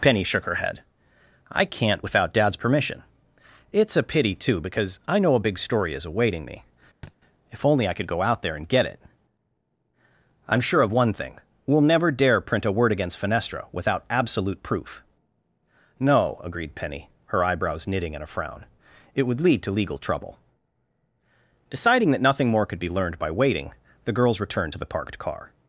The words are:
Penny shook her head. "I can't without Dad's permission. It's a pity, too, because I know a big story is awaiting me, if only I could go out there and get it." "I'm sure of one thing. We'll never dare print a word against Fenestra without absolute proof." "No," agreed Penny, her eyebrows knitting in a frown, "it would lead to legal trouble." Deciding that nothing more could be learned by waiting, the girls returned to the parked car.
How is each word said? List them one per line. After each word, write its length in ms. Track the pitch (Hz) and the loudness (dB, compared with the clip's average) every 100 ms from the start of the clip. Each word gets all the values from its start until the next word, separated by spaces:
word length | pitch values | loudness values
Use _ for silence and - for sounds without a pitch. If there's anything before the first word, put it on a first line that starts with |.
Penny 220 | 143 110 | 4 2
shook 220 | 90 101 | 0 -2
her 100 | 90 | -4
head. 260 | 87 90 - _ _ _ _ _ _ _ | -4 -4 -6 _ _ _ _ _ _ _
"I 120 | - | -2
can't 380 | 196 - 110 95 | -2 0 0 0
without 320 | 101 104 87 | 0 0 2
Dad's 220 | 110 104 | 2 0
permission. 480 | - 117 143 - - - _ _ _ - - _ | 0 0 0 -2 -8 -18 _ _ _ -20 -20 _
It's 240 | 196 214 170 | 0 2 0
a 60 | |
pity, 300 | - 160 113 | 0 0 0
too, 280 | 87 - 95 | 0 0 0
because 380 | 78 - 98 95 - | -2 -4 -4 -6 -2
I 120 | 196 | 2
know 160 | 185 | 4
a 100 | 127 | 4
big 140 | 107 92 | 2 -2
story 340 | - 113 87 | -2 0 0
is 120 | 67 | -4
awaiting 400 | 82 85 120 85 | -6 0 0 -2
me, 180 | 69 - _ _ _ _ - _ _ _ _ | -10 -16 _ _ _ _ -20 _ _ _ _
if 140 | - | -2
only 240 | 139 147 98 | 2 2 0
I 60 | |
could 120 | 87 87 | -2 -4
go 140 | 85 | -2
out 220 | 101 117 | 0 0
there 120 | 82 | -4
and 140 | 76 80 | -6 0
get 160 | 127 | 0
it." 160 | 87 - - _ _ _ _ _ _ _ _ _ _ _ _ _ - | 0 -6 -20 _ _ _ _ _ _ _ _ _ _ _ _ _ -2
"I'm 140 | 113 | 0
sure 220 | - 175 | 2 2
of 80 | 113 | 4
one 220 | 117 120 | 4 2
thing. 260 | 95 65 - _ _ | 0 -8 -12 _ _
We'll 160 | - 151 | 0 4
never 300 | 147 165 170 | 6 4 2
dare 300 | 131 135 107 | 4 4 4
print 240 | - 107 | 2 0
a 60 | 104 | 0
word 220 | 98 120 | 2 2
against 260 | 101 87 - | 2 -2 -2
Fenestra 460 | 101 113 - 80 - | 0 -2 -2 -10 -8
without 320 | 90 98 92 _ | -4 -2 -4 _
absolute 540 | 120 120 - 95 92 | -2 0 -2 -2 -6
proof." 400 | - 101 - - _ _ _ _ _ _ _ _ _ _ | -4 -4 -4 -20 _ _ _ _ _ _ _ _ _ _
"No," 420 | 135 135 85 - | 4 4 2 -4
agreed 320 | 87 85 78 | -10 -8 -10
Penny, 340 | - 82 71 - _ _ | -8 -8 -8 -14 _ _
her 160 | 98 | 0
eyebrows 440 | 90 87 87 80 98 | 0 0 -4 -4 -4
knitting 260 | 95 85 | -4 -4
in 80 | 76 | -8
a 60 | 76 | -10
frown, 380 | - 76 - - _ _ - _ | -8 -10 -12 -20 _ _ -20 _
"it 80 | - | -2
would 180 | 123 123 | -2 2
lead 220 | 180 120 | 2 2
to 80 | - | 0
legal 260 | 101 95 71 | -2 -2 -4
trouble." 400 | - 76 - - _ _ _ _ _ _ _ _ _ _ _ _ _ | -4 -4 -6 -20 _ _ _ _ _ _ _ _ _ _ _ _ _
Deciding 420 | - 233 247 196 | 0 4 4 4
that 100 | 120 | 4
nothing 280 | 135 135 123 | 2 2 2
more 180 | 110 101 | 2 0
could 120 | 87 | -4
be 100 | 87 | -2
learned 280 | 90 87 - | -2 -2 -2
by 140 | 78 | -4
waiting, 420 | 87 135 85 69 - _ _ | 0 0 0 -6 -16 _ _
the 80 | - | -4
girls 280 | 110 123 110 | 2 2 2
returned 320 | 101 - 80 | -2 -2 -4
to 80 | - | -6
the 80 | - | -6
parked 320 | 82 - - | -6 -8 -8
car. 360 | 82 50 - _ | -8 -8 -14 _